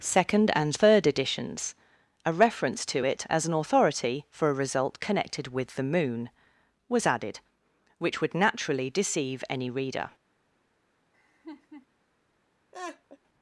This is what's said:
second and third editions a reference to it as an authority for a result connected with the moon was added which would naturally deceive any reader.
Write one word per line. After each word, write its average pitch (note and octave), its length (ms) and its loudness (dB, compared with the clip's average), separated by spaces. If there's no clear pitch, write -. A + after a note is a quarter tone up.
second G#3 540 4
and D3+ 200 0
third G#3+ 360 6
editions - 680 -4
a E3 80 0
reference E3 540 2
to C3 180 -2
it - 280 -2
as D#3+ 160 0
an E3 80 0
authority D3+ 760 2
for D#3 200 0
a C3+ 100 0
result C3+ 400 -2
connected D3+ 480 -4
with B2+ 300 -6
the C3+ 120 -2
moon B2 400 -2
was A#3+ 160 0
added A#2 340 0
which - 220 -4
would D#3 140 -2
naturally C#3+ 560 -2
deceive C3+ 600 -4
any B2+ 200 -4
reader. C3 400 -6